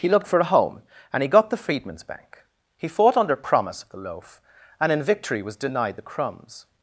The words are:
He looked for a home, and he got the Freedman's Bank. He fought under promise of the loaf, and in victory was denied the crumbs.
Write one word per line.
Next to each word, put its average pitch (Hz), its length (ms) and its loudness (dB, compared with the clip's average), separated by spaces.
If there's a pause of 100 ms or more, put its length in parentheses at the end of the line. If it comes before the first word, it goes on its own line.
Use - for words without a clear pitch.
He 175 80 -2
looked 196 160 4
for 175 140 2
a 170 60 4
home, 131 360 2 (320)
and 127 80 0
he 139 80 -2
got 220 220 6
the 247 60 -4
Freedman's - 440 -6
Bank. - 360 -16 (380)
He - 120 -8
fought 208 280 4
under 175 200 2
promise 104 480 -2
of - 60 -20
the - 80 -16
loaf, 92 440 -14 (380)
and 160 120 0
in 151 120 0
victory 143 400 -2
was 104 120 -10
denied 123 440 -4
the - 40 -16
crumbs. - 640 -10 (160)